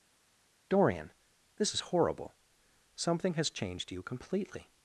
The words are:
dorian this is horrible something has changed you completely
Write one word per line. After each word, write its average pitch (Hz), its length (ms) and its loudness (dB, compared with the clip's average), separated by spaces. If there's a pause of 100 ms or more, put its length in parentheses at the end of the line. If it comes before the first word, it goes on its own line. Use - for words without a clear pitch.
(680)
dorian 120 440 4 (460)
this 208 160 0
is - 200 -4
horrible 92 400 2 (640)
something 170 380 0
has 156 160 0
changed 90 420 -6
you 92 100 -6
completely - 720 -6 (120)